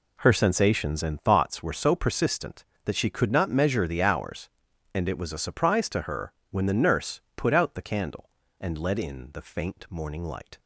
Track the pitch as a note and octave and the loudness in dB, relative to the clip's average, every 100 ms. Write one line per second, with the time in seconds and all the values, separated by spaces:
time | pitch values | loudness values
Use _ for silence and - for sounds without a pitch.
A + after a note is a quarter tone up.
0 | _ _ B2+ A2 G#2 - G2+ A2 D2 D#2 | _ _ 4 6 4 4 4 4 -2 -2
1 | D#2+ D2+ - G2 - - E2 - D3 D3 | -4 -2 4 4 4 -4 -8 -2 0 2
2 | B2 - D#3 - - - _ _ - G2+ | 0 0 -2 -2 -10 -14 _ _ -6 -2
3 | G#2 - G#2+ C3+ F#3 C3 D3 B2+ E2+ E2+ | -2 0 2 2 2 2 2 2 0 2
4 | G2 D#2 G1+ G1+ - _ _ _ _ G2 | 2 2 -4 -14 -18 _ _ _ _ -2
5 | F2+ E2 E2+ D#2 - - E3 A3 G#3+ F#2 | -2 -2 -6 -6 -8 -2 0 0 -2 -4
6 | D#2+ G#1+ G2 _ _ F#2+ G2 G2+ E3 E2 | -4 -8 -8 _ _ -2 2 4 4 2
7 | - - _ - B2 D3+ E3+ - - G#2 | -2 -12 _ -4 0 2 0 -4 -4 -4
8 | E2+ - _ _ _ _ F#2 D#2+ F2 G2+ | -4 -8 _ _ _ _ -6 -2 -2 -2
9 | D#2+ C2+ B1 D2 - - E2+ - - E2 | -4 -8 -12 -12 -8 -6 -6 -6 -12 -8
10 | D2+ D#2 E2+ C2+ - - | -6 -6 -6 -8 -12 -20